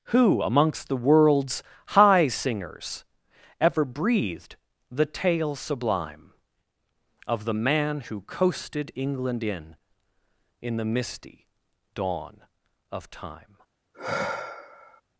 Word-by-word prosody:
Who 240 -3 +4
amongst 145 +6 +2
the 135 - -2
world's 140 0 +4 0.2
high 195 -5 +8
singers 115 - -5 0.5
ever 160 -1 +3
breathed 135 - -2 0.3
the 150 +5 +1
tale 160 -1 -1
sublime 95 - -4 0.9
Of 115 -2 -3
the 115 - -1
man 150 +6 0
who 110 -4 -9
coasted 150 - -2
England 130 -3 -3
in 85 -7 -6 0.9
in 120 -1 -4
the 110 - -3
misty 120 +3 -5 0.5
dawn 90 -3 -5 0.5
of - - -10
time? - - -15
135 Hz, 95 wpm, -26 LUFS, 110-155 Hz, 0.9 s, high